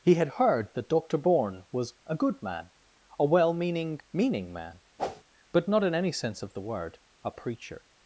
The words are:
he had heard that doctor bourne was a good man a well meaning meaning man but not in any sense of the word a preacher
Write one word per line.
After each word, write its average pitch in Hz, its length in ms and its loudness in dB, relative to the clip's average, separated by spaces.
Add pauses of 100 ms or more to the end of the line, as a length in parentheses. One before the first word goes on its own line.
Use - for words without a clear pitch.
he 180 120 8
had 160 240 -2
heard 143 340 2
that - 160 -8
doctor 160 260 0
bourne 135 560 2
was 123 220 -4 (140)
a 156 100 -4
good 269 260 -2
man 87 280 -8 (500)
a 147 60 4
well 170 260 4
meaning 170 480 -4 (140)
meaning 143 400 0
man 82 260 -12 (720)
but 170 160 2
not 202 160 2
in 170 120 0
any 175 180 0
sense - 300 -6
of 104 100 -10
the 101 80 -8
word 95 380 -6 (260)
a 107 60 -4
preacher - 560 -10 (200)